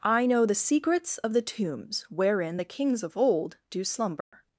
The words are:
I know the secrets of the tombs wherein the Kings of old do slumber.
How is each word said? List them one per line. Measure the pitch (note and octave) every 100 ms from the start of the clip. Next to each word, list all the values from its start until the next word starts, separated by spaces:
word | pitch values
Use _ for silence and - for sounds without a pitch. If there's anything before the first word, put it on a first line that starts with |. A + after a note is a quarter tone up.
I | G#3 A3+
know | B3 A#3+ A3+
the |
secrets | G3+ - D4 D#4+ F4 - -
of | A3+
the | A#3
tombs | A3+ - F#3 B2+ - - -
wherein | E3 F#3+ G#3 D#3+ F3
the |
Kings | F3 - C#4 A#3+
of | E3
old | - C4 E3+ - - _
do | F3+
slumber. | F#3+ - G#3 D3 - - _